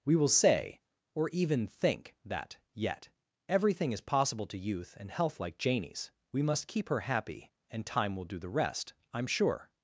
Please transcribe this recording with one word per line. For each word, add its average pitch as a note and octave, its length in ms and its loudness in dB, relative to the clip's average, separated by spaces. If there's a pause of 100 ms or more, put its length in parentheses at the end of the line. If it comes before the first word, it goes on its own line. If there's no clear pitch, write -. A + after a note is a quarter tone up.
"We D3+ 120 6
will D3+ 120 6
say, F2 540 4 (320)
or D#3 160 0
even D3+ 380 0
think, - 580 -2
that, F#2+ 340 -8 (160)
yet. - 360 -4 (380)
Everything F#3 440 2
is G2+ 80 -4
possible C3+ 460 0
to G2 120 -8
youth F#2 400 -4
and G2+ 120 -10
health E3 300 -2
like F2 180 -6
Janey's. - 540 -2 (200)
We C3+ 100 0
must D3 260 0
keep G#3+ 200 -4
her B2+ 120 0
happy, A2 520 -4 (180)
and A2+ 140 -6
time G#2 320 -2
will F#2 80 -6
do F2+ 140 -6
the F2 100 -8
rest, A2 460 -4 (180)
I'm B2 140 -4
sure. - 440 0 (140)